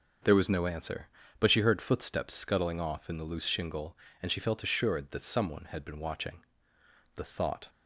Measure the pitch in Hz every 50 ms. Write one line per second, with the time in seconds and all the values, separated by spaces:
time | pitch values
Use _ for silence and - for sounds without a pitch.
0 | _ _ _ _ - 104 101 98 92 - 98 90 87 90 85 80 - - - -
1 | - - _ - - - _ - - 107 - 113 104 113 107 92 - - 127 -
2 | - - - 73 - - - - - - 101 92 90 85 85 85 85 78 76 73
3 | - - 85 80 80 78 85 82 - - - - 87 82 78 76 76 76 - _
4 | - - - _ - 98 - 104 - 113 110 - - - - - 120 110 95 76
5 | 71 71 - - - - - 123 107 85 76 78 82 - - 78 71 - 76 76
6 | 78 78 78 - - 87 87 85 _ _ _ _ _ _ _ _ _ _ _ _
7 | _ _ _ - - - - - 92 76 - - - - _ _ _